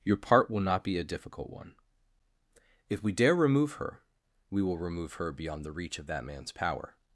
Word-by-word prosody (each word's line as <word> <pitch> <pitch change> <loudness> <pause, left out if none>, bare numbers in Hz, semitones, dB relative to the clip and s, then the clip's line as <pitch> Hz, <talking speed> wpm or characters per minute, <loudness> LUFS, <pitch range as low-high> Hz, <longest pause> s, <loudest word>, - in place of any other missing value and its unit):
Your 100 -1 +3
part 120 +5 +6
will 105 -2 -1
not 95 -1 +1
be 95 -2 -1
a 85 - -1
difficult - - -9
one. - - -16 1.1
If 105 0 -3
we 105 - +1
dare 120 - +6
remove 150 -2 +4
her, - - -8 0.5
we 100 0 0
will 90 -2 0
remove 85 -2 -6
her 85 -1 -4
beyond 75 +1 -8
the 75 - -9
reach 85 +1 -7
of - - -15
that - - -5
man's 70 -1 -10
power. - - -4
95 Hz, 200 wpm, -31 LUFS, 80-105 Hz, 1.1 s, part